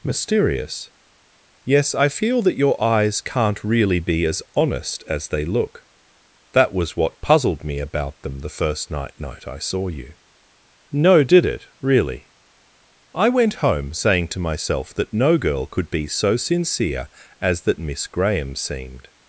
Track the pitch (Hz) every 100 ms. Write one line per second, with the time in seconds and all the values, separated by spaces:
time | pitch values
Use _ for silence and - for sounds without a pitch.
0 | 147 - - 214 123 65 - - - _
1 | _ _ _ _ _ _ - 139 143 123
2 | 143 - 220 254 190 120 139 - 113 110
3 | 104 - - 127 107 101 107 117 101 90
4 | 85 82 80 80 - - 156 69 - -
5 | - 76 - 78 78 113 95 - _ _
6 | _ _ _ _ _ 127 123 92 82 -
7 | 80 - - 151 120 78 76 71 69 78
8 | 69 - 69 67 71 - 80 73 - 76
9 | 67 - 71 - - 67 - 92 95 76
10 | 64 - _ _ _ _ _ _ _ 143
11 | 170 175 131 180 104 58 - _ 135 131
12 | 73 64 _ _ _ _ _ _ _ _
13 | _ - 220 247 220 - 135 76 69 78
14 | 113 90 82 92 85 78 - 71 67 -
15 | - 104 135 165 85 69 67 - 85 80
16 | 76 - 101 120 - 175 170 - 95 64
17 | 64 - - _ 95 87 - - 80 69
18 | - - 98 95 67 67 - 65 65 64
19 | - _